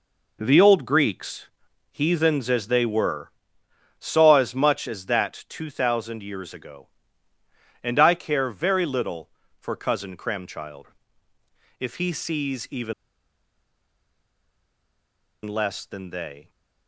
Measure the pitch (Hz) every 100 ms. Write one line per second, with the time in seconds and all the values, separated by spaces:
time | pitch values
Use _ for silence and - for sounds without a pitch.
0 | _ _ _ _ 110 147 202 190 123 151
1 | 131 90 - - - _ _ _ _ -
2 | 156 170 160 147 120 120 107 123 117 107
3 | 98 76 73 _ _ _ _ _ _ _
4 | - 160 156 147 123 131 147 143 - 104
5 | 95 117 101 - - - 156 - 127 120
6 | 110 113 101 98 90 87 78 71 - _
7 | _ _ _ _ _ _ _ _ 123 123
8 | 156 175 - 143 131 98 180 190 165 127
9 | 101 85 76 _ _ _ - 110 - 110
10 | 98 90 - 101 90 85 76 71 - _
11 | _ _ _ _ _ _ _ _ 127 -
12 | 180 160 - 156 139 131 - 131 113 110
13 | _ _ _ _ _ _ _ _ _ _
14 | _ _ _ _ _ _ _ _ _ _
15 | _ _ _ _ 107 107 104 - - 98
16 | 92 87 80 71 - _ _ _